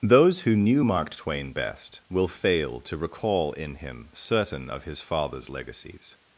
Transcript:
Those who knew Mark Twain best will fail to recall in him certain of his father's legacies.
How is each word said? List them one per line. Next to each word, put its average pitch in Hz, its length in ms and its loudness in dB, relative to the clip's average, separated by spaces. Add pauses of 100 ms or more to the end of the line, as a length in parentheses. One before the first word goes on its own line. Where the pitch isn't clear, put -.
Those 147 380 8
who 113 140 4
knew 113 280 4
Mark 90 320 0
Twain 71 380 -6
best - 480 -6 (100)
will 92 200 2
fail 78 520 0
to - 160 -8
recall 82 540 -2
in 73 240 -8
him 65 400 -12
certain 82 560 -2
of 67 160 -10
his 76 160 -4
father's 69 500 -4
legacies. - 680 -12 (220)